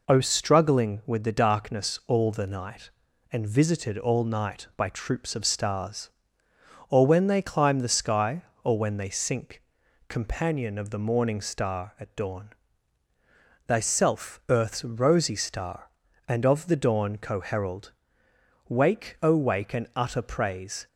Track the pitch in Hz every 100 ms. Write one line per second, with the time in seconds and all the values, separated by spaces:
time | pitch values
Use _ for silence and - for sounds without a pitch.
0 | - 135 131 - - 151 156 131 110 101
1 | - 113 113 107 110 104 - 110 - -
2 | - 120 110 107 95 98 92 - - _
3 | _ _ _ 123 104 113 160 170 120 104
4 | 120 120 117 110 104 - - - 98 -
5 | - 127 - 113 - - 107 98 92 107
6 | - _ _ _ _ _ _ - - 135
7 | 131 165 196 196 - - 143 139 120 -
8 | - 107 107 165 - _ 131 110 107 104
9 | 98 - - 127 - - _ _ _ _
10 | _ 127 107 - 165 151 117 101 101 107
11 | 107 120 117 104 - - 101 92 92 -
12 | 107 - 98 92 104 _ _ _ _ _
13 | _ _ _ _ _ _ - 117 - -
14 | 170 107 - - - 123 110 - 123 113
15 | 131 170 156 104 - 101 90 90 - _
16 | _ _ - 120 127 147 165 156 131 107
17 | 104 104 - 101 - 110 95 95 - _
18 | _ _ _ _ _ _ _ 120 147 220
19 | - - 156 160 127 98 104 123 117 -
20 | 117 123 - - 107 92 95 - -